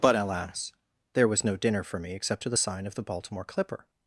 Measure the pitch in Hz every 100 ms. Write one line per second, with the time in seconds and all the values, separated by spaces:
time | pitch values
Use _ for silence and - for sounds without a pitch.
0 | 135 110 98 90 90 - - _ _ _
1 | _ - 117 104 110 95 117 104 87 92
2 | 85 95 - 104 127 117 - 95 98 107
3 | 107 90 - 95 90 - 190 - _ _